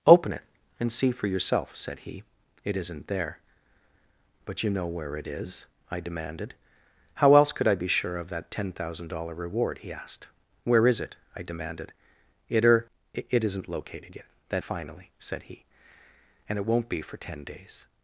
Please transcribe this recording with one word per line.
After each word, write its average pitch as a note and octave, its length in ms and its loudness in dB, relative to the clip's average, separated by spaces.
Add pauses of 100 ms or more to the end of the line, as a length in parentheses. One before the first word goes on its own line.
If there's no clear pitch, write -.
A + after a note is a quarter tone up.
"Open - 260 10
it - 80 -8 (380)
and A#2+ 120 0
see C3 200 2
for A#2 160 -4
yourself," F#2+ 480 0
said - 240 -8
he. F2 260 -12 (380)
"It G2+ 120 -2
isn't E2+ 320 -6
there." F2 320 -4 (1040)
"But - 180 -6
you G#2+ 80 0
know F#2+ 160 -2
where D#2 280 -6
it D2+ 120 -8
is?" F2+ 400 -8 (240)
I F2+ 80 -4
demanded. E2 560 -8 (600)
"How C#3+ 200 8
else D3 160 8
could - 160 0
I G#2 80 6
be F#2 120 -4
sure F2+ 300 -2
of F2 120 -8
that E2+ 200 -8
ten G2 220 -4
thousand E2 380 -8
dollar E2 260 -6
reward?" F2 440 -2
he F2+ 140 -10
asked. - 340 -14 (360)
"Where A#2 240 6
is A#2 120 4
it?" - 180 -8 (180)
I F2+ 80 -8
demanded. E2 500 -8 (560)
"It A2+ 160 2
er A#2 240 6 (240)
it A#2+ 300 0
isn't G2 260 -4
located E2 460 -10
yet - 100 -16 (240)
that F#2 140 -4
finally," E2 560 -10
said - 240 -8
he. - 240 -18 (800)
"And G#2 100 -2
it G2+ 80 -2
won't A#2 240 0
be D#2+ 120 -4
for - 160 -14
ten D2 260 -12
days. - 420 -14 (180)